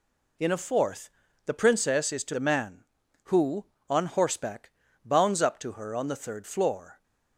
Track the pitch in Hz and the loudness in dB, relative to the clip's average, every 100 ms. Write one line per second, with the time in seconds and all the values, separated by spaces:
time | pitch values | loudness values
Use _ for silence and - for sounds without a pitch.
0 | _ _ _ _ 165 180 - 247 113 - | _ _ _ _ -2 -2 0 0 0 -2
1 | - _ _ _ - 147 226 226 147 139 | -18 _ _ _ -8 2 2 2 0 0
2 | 151 143 - 131 143 147 107 90 _ _ | -2 -6 -6 -2 0 0 -2 -14 _ _
3 | _ _ - 185 143 185 - _ _ 143 | _ _ 0 2 2 -2 -8 _ _ 0
4 | 175 - 170 - 117 101 - _ _ _ | 0 0 0 0 -8 -10 -18 _ _ _
5 | 113 143 196 185 143 - 123 110 107 113 | 2 4 4 2 0 0 -10 -8 -6 -6
6 | 139 143 - 107 98 - 180 95 90 - | -4 -6 -8 -12 -8 0 0 -2 -12 -20
7 | _ _ _ | _ _ _